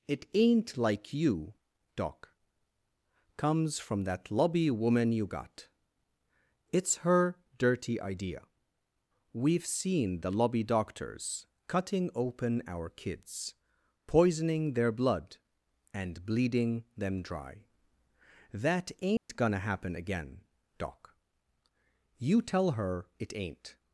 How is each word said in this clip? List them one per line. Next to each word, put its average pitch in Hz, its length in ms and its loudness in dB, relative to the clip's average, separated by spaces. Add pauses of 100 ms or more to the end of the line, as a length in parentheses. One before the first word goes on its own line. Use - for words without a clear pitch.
"It 143 260 -4
ain't 226 440 4
like 110 360 0
you, 107 400 0 (420)
Doc. - 400 -8 (1000)
Comes 156 420 0
from 101 240 -2
that 92 280 -4
Lobby 165 380 4
woman 117 420 4
you 110 160 0
got. - 420 -12 (1000)
It's 180 260 0
her 180 420 4 (180)
dirty 123 440 2
idea. 95 420 -6 (920)
We've 151 320 2
seen 113 560 0
the 92 100 -2
Lobby 117 320 2
doctors - 840 -4 (200)
cutting 185 480 -2
open 120 520 -2
our 85 220 -6
kids, - 680 -10 (520)
poisoning 160 680 2
their 117 180 2
blood, 110 460 0 (560)
and 90 320 -8
bleeding 117 600 0 (120)
them 98 240 -2
dry. 80 440 -12 (880)
That 165 380 -2 (100)
ain't 202 340 -2
gonna 107 240 2
happen 95 360 -4
again, 85 480 -8 (360)
Doc. - 380 -12 (1000)
You 120 240 2
tell 185 300 2
her 92 360 -2 (120)
it - 160 -8
ain't!" 92 400 -8 (180)